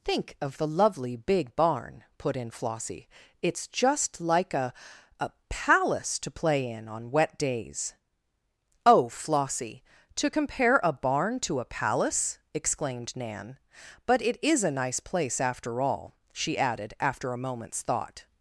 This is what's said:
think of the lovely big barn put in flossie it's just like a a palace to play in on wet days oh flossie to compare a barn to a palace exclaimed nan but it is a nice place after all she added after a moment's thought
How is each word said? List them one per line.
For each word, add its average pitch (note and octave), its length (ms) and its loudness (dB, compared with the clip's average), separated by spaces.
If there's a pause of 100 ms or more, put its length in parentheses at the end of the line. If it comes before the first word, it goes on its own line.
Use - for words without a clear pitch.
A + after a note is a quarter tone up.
think E4+ 380 -2
of C3+ 160 -4
the D#3 100 0
lovely D#3 480 2
big C#3 400 0
barn D3+ 500 0 (140)
put C3+ 180 -2
in A#2 140 -6
flossie - 580 -6 (340)
it's - 240 -2
just - 540 0
like E3+ 340 2
a B2+ 180 0 (460)
a - 140 -4 (160)
palace D4+ 720 2
to C#3+ 100 -8
play C#3 400 0
in A2 160 -10
on A2+ 240 -10
wet D3+ 260 2
days A#2 580 -4 (920)
oh F3 220 8
flossie C3+ 720 -4 (320)
to C#4+ 160 0
compare C4+ 540 2
a D#3+ 100 2
barn D3 460 0
to D3+ 200 -2
a A#2 60 -4
palace C#3 720 0 (160)
exclaimed B2+ 640 -4
nan A2 400 -10 (480)
but B3 160 4
it A#3 220 0
is C#4 200 2
a F3+ 60 2
nice C3 300 -2
place D3+ 420 -2
after B2 400 -2
all B2 320 -2 (180)
she - 280 -4
added A2 400 0
after C3 340 -2
a B2 100 -6
moment's B2 380 -8
thought - 460 -4 (140)